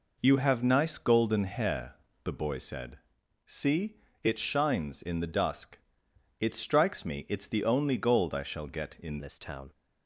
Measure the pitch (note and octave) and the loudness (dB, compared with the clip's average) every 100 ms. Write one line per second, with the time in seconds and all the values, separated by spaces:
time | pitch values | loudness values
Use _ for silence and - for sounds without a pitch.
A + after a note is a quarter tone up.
0 | _ _ B2+ C3+ C#3 A#2+ B2 C3 D#3+ - | _ _ 4 4 4 2 4 4 2 -2
1 | - A#2 A2+ G#2+ F#2+ - G#2+ C#2 B1 - | 4 6 6 0 0 -2 -2 -2 -6 -16
2 | _ _ F#2 D2 D2+ C2+ - C#2 B1 B1+ | _ _ -8 -4 -4 -4 -6 -8 -10 -14
3 | _ _ _ _ - - C#3+ D#3 G#3+ - | _ _ _ _ -8 -2 0 0 -2 -10
4 | _ _ - A2 - C#3+ D3+ A2 D2 C#2 | _ _ -2 -2 -2 0 2 0 -2 -6
5 | F2 E2+ E2 G2 E2+ - - - _ _ | -4 -4 0 0 0 -2 -12 -18 _ _
6 | _ _ _ _ A2 - - D3 F#3 - | _ _ _ _ -2 0 2 2 2 -2
7 | E2+ D2 - G#2 - A2 G#2+ B2+ D3 B2 | -6 -6 -4 -4 -2 0 2 2 0 0
8 | A#2 A#2+ E2+ C#2+ C#2+ - D2+ D#2 D2+ - | 4 4 2 -2 -6 -8 -6 -6 -8 -8
9 | E2 D2 C#2+ - - C#2 C2+ _ _ _ | -8 -6 -8 -10 -10 -10 -12 _ _ _